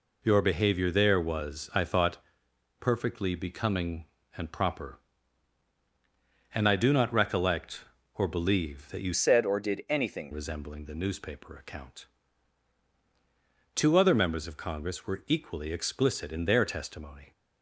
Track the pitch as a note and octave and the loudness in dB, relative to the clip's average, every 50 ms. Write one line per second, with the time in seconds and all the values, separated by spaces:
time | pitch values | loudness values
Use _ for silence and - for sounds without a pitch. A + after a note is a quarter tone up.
0 | _ _ _ _ _ A2 G#2 G#2 F#2 G2 E2 D#2+ G#2+ G#2 G2 F2 F#2 F2+ E2 G2+ | _ _ _ _ _ 4 4 6 4 4 2 4 2 2 2 2 0 2 4 4
1 | G#2 G#2 G2 F#2 E2 E2 D#2+ D#2 D2 D2 C#2+ D2 - - - G2 F2 - - F#2 | 4 6 4 4 2 0 -2 -4 -4 -6 -8 -10 -14 -2 -2 -2 0 2 2 2
2 | F2 F2 - - _ _ _ _ _ _ _ _ _ _ _ _ - B2+ A#2+ A2+ | 2 2 0 -4 _ _ _ _ _ _ _ _ _ _ _ _ -2 0 0 0
3 | - A#2+ - - G2+ F#2 F2+ F2 F#2+ F2+ - - - A2 G2+ F2+ F2 E2+ E2 E2 | -2 -6 -4 -2 -4 -4 -2 -2 -6 -8 -6 -2 -2 0 0 0 -2 -4 -6 -8
4 | E2 _ _ _ _ _ _ - E2+ D#2 - - G2 F2+ - - D#2 C2+ - _ | -10 _ _ _ _ _ _ -10 -10 -10 -2 -2 -2 -2 -2 -4 -12 -14 -14 _
5 | _ _ _ _ _ _ _ _ _ _ _ _ _ _ _ _ _ _ _ _ | _ _ _ _ _ _ _ _ _ _ _ _ _ _ _ _ _ _ _ _
6 | _ _ _ _ _ _ _ _ _ _ - A2 G#2 G#2 G#2 F#2+ A2+ C3 D3 C#3 | _ _ _ _ _ _ _ _ _ _ -2 2 4 4 4 6 4 4 4 4
7 | A#2+ - A2+ A2 G2+ - - F#2+ F2+ F#2 F2 E2+ - - - - - - _ _ | 2 2 2 0 2 2 0 0 2 2 0 -2 -4 -12 -18 -18 -18 -20 _ _
8 | _ _ _ - G2+ E2+ F2 F2 E2+ F#2 G#2 F#2+ E2 D2+ C#2+ C#2+ - - - G#2 | _ _ _ -2 -2 0 0 -2 0 2 2 2 0 -4 -8 -14 -16 -12 -10 -6
9 | G2 F#2 E2+ - - D3+ B2+ A#2 A2+ G2 G2+ G2+ G2+ G#2 G2+ G2 - - D3+ D3 | -6 -4 -2 0 4 4 4 4 4 2 -2 0 0 -2 -4 -4 -2 -4 -2 -2
10 | B2 - - F#2 D#2 C#2 C2+ D2+ D2+ D#2+ D#2 D2+ D2 D2+ D2+ D2+ D2+ D2 D2+ D#2+ | -2 -4 -6 -10 -10 -8 -8 -8 -8 -6 -8 -8 -8 -10 -10 -10 -10 -10 -6 -4
11 | F#2 G2 F#2 - - - C#2+ - - - D#2 D2 - - - D2+ C#2+ D2+ _ - | -2 -2 -4 -4 -8 -12 -12 -12 -16 -18 -18 -18 -16 -14 -12 -12 -14 -14 _ -20
12 | - _ _ _ _ _ _ _ _ _ _ _ _ _ _ _ _ _ _ _ | -20 _ _ _ _ _ _ _ _ _ _ _ _ _ _ _ _ _ _ _
13 | _ _ _ _ _ _ _ _ _ _ _ _ _ _ _ - - D3+ D#3+ F3+ | _ _ _ _ _ _ _ _ _ _ _ _ _ _ _ 0 2 4 6 6
14 | F#3+ F#3 D#3 A2 F#2 E2+ D#2+ E2 E2 E2 D#2 - - F#2 D#2+ D#2 D2 F2+ F2+ - | 6 6 6 4 4 2 0 -4 -6 -8 -12 -8 -6 -6 -6 -4 -4 -6 -6 -6
15 | - - G2 - - - D3+ D#3 - - - D2+ D2+ D#2 D#2+ E2+ - - - - | -6 -6 -6 -6 0 -2 -2 -2 0 -8 -10 -8 -6 -6 -6 -4 -6 -8 -2 2
16 | C3+ C3 - - - D2+ D#2 E2 E2+ F2+ G#2+ B2 G#2+ - - E2 D#2 - - E2 | 0 0 2 -2 -8 -8 -6 -4 0 2 4 2 2 0 -4 -8 -10 -10 -12 -14
17 | D2+ D2 D2 C#2+ C#2 - _ _ _ _ _ _ | -14 -14 -16 -18 -20 -20 _ _ _ _ _ _